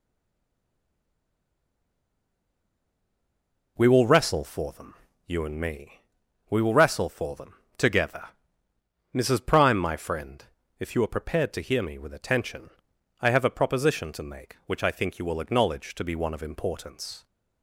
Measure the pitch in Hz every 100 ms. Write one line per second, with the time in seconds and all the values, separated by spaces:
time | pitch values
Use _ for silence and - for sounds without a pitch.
0 | _ _ _ _ _ _ _ _ _ _
1 | _ _ _ _ _ _ _ _ _ _
2 | _ _ _ _ _ _ _ _ _ _
3 | _ _ _ _ _ _ _ - 120 127
4 | 117 160 - 82 73 - 73 - - -
5 | _ _ - 85 78 76 82 73 71 -
6 | _ _ _ _ _ 107 113 120 160 -
7 | 87 - 76 - - - _ - 127 98
8 | 78 - - _ _ _ _ _ _ _
9 | _ 127 117 123 - 156 139 104 85 78
10 | - 82 69 67 - _ _ _ 95 120
11 | 107 107 - 165 147 - 85 127 87 69
12 | 71 71 - 127 - - - _ _ _
13 | _ _ 123 131 123 - 135 131 151 -
14 | 78 - 73 69 65 - - 95 95 -
15 | 95 - 85 80 80 120 104 69 - -
16 | 87 82 80 78 78 - 98 78 - -
17 | - - _ _ _ _